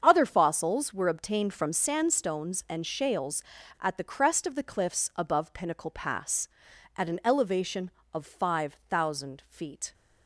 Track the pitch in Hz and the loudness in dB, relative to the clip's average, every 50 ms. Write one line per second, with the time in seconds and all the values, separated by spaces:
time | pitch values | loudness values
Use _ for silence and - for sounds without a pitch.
0 | 247 302 339 339 269 - - 190 160 151 160 - 170 165 202 277 285 - - 190 | 10 8 8 8 6 4 6 6 6 6 4 2 0 0 0 0 -2 -4 -4 0
1 | 185 175 165 165 - - 214 208 208 202 - - 165 147 170 - - - 285 311 | 2 2 0 0 -4 -4 -2 0 0 -2 -2 -2 -4 -2 0 0 0 0 0 0
2 | 320 339 320 - - 180 156 151 151 175 185 - - - 165 165 165 - - - | 2 2 0 0 -2 -2 -4 -4 -6 -4 -6 -6 -6 -6 -6 -6 -6 -6 -4 -2
3 | 269 277 226 160 135 143 156 - - - - - - - - _ - - - - | -2 0 0 -2 -2 -4 -6 -6 -8 -10 -20 -20 -20 -20 -14 _ -4 -4 -2 -4
4 | - - - - 277 311 330 - - 359 262 285 277 - - 208 180 175 - - | -10 -10 -2 2 2 2 2 2 -4 -2 -4 -4 -6 -4 -2 -2 -2 0 0 -2
5 | - - _ - 170 - 156 147 160 - _ - 180 170 165 - - 160 _ - | -4 -2 _ -4 -2 0 0 0 0 -2 _ -8 -6 -6 -6 -6 -8 -10 _ -6
6 | - 147 123 - - - - - - _ _ _ - - - - - - _ - | -6 -4 -4 -4 -4 -4 -4 -4 -4 _ _ _ -20 -20 -20 -20 -20 -14 _ -4
7 | 185 165 170 185 - 233 262 285 247 185 190 185 185 - - 196 185 180 _ _ | -2 -2 -2 0 2 2 4 4 2 2 2 -2 -2 -2 -4 -6 -6 -8 _ _
8 | _ _ - 160 151 - - - 190 180 170 160 156 143 - _ _ _ 190 170 | _ _ -8 -8 -8 -8 -4 -2 0 0 2 0 -2 -4 -8 _ _ _ 0 0
9 | 160 156 151 139 139 139 131 139 _ _ - - 175 147 131 - - - _ _ | 0 0 -2 -4 -8 -10 -12 -14 _ _ -12 -10 -10 -10 -8 -10 -12 -12 _ _
10 | _ _ _ _ _ | _ _ _ _ _